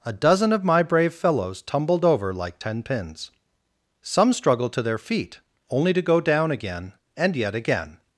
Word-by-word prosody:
A 115 - -7
dozen 190 - +4
of 220 -3 +1
my 170 -1 +4
brave 165 0 +2
fellows 125 - -1
tumbled 150 - -1
over 120 - +2
like 90 -1 -8
ten 110 +4 -7
pins. 80 - -7 0.7
Some 210 +7 +3
struggled 125 - 0
to 125 - -2
their 115 -1 -2
feet, 110 - -5 0.3
only 155 +9 +1
to 185 - +1
go 170 -1 +3
down 160 -1 +2
again, 95 -7 -7 0.2
and 180 +4 +1
yet 105 -4 -2
again. 85 -9 -3
135 Hz, 175 wpm, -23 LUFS, -, 0.7 s, dozen